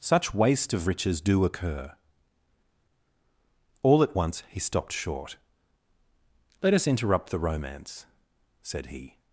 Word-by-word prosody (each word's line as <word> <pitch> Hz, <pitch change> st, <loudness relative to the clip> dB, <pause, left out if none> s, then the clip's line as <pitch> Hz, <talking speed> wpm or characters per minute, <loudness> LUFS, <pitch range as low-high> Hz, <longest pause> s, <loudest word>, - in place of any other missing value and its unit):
Such 170 Hz, -5 st, +2 dB
waste 130 Hz, +6 st, +3 dB
of 90 Hz, +1 st, -1 dB
riches 90 Hz, -3 st, -1 dB
do 95 Hz, +1 st, +3 dB
occur. 80 Hz, -6 st, -4 dB, 1.9 s
All 145 Hz, +3 st, +7 dB
at 145 Hz, -, +2 dB
once, 85 Hz, -2 st, -2 dB
he -, -, -10 dB
stopped -, -, -2 dB
short. -, -, -6 dB, 1.3 s
"Let 190 Hz, +1 st, +5 dB
us 190 Hz, -6 st, +4 dB
interrupt 115 Hz, -9 st, +1 dB
the 95 Hz, -, -2 dB
romance," 75 Hz, -4 st, -6 dB, 0.6 s
said -, -, -8 dB
he. 65 Hz, 0 st, -15 dB
95 Hz, 120 wpm, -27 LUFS, 80-130 Hz, 1.9 s, All